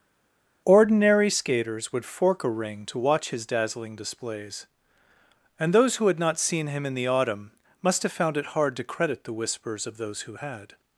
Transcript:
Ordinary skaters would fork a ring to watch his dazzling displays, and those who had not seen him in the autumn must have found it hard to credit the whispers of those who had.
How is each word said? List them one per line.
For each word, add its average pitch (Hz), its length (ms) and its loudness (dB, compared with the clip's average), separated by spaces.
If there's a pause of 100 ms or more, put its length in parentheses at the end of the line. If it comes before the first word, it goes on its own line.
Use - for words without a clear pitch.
(640)
Ordinary 208 640 6
skaters 113 640 -2
would 123 140 -4
fork 185 360 0
a 131 80 0
ring 107 360 -6
to - 120 -8
watch 143 320 0
his 113 160 -8
dazzling 110 520 -4
displays, 104 680 -12 (920)
and 165 140 0
those 240 220 6
who 220 120 2
had 170 100 2
not 160 220 0
seen 156 280 -4
him 143 180 -6
in 131 80 -6
the 127 140 -2
autumn 117 440 0 (300)
must 185 200 0
have 190 120 -4
found 156 240 -2
it - 180 -6
hard 143 220 2
to 131 60 -6
credit - 420 -4
the 117 80 -8
whispers 110 520 -6
of 110 120 -12
those 107 240 -8
who 107 140 -14
had. 117 400 -12 (220)